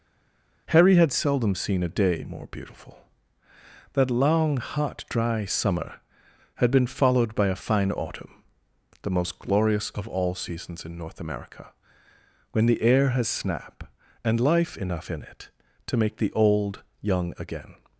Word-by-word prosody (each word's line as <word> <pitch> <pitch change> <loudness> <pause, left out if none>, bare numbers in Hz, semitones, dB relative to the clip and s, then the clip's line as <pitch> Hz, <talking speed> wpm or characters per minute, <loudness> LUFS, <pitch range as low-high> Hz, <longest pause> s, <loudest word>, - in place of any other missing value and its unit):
Harry 180 +3 +8
had 165 -5 +6
seldom 130 -10 +1
seen 90 0 -1
a - - -1
day 90 -1 0
more - - -11
beautiful. - - -14 0.9
That 135 -2 +2
long 150 +4 +3
hot, 150 +4 -4
dry 115 -2 0
summer 95 -2 -1 0.6
had 120 0 +2
been 130 -2 +4
followed 125 -4 +2
by 105 - +3
a 95 0 -3
fine 100 -2 +1
autumn, - - -8 0.6
the 100 - -4
most 90 -1 -1
glorious 105 +1 +1
of 105 +1 -7
all 90 -3 -1
seasons 85 -1 -8
in 85 +1 -10
North 80 -1 -11
America, 80 -6 -10 0.8
when 110 +1 +2
the 120 -1 +2
air 130 +4 +5
has 120 -2 0
snap - - -4 0.4
and 115 +1 +2
life 170 +6 +2
enough 90 -3 -5
in 80 -4 -6
it - - -17 0.4
to - - -2
make 110 -1 0
the 105 - -1
old 105 -2 +2 0.2
young 90 -4 -1
again. - - -10
110 Hz, 150 wpm, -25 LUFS, 95-125 Hz, 0.9 s, Harry